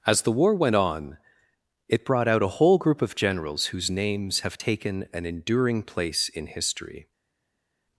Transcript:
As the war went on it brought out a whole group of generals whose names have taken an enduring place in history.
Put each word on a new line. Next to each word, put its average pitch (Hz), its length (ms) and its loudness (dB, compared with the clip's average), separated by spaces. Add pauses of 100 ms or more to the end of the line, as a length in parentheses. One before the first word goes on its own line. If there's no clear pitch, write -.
As 110 180 4
the 120 80 2
war 170 240 4
went 143 200 2
on 80 420 0 (720)
it - 180 0
brought 120 240 2
out 110 120 4
a 98 60 2
whole 170 300 6
group 156 240 2
of 113 140 -2
generals 85 520 -2
whose 92 220 -4
names 98 520 -2
have - 200 -6
taken 104 560 -4
an 85 120 -6
enduring 110 600 -2
place - 440 -4
in 78 200 -10
history. - 580 -10 (920)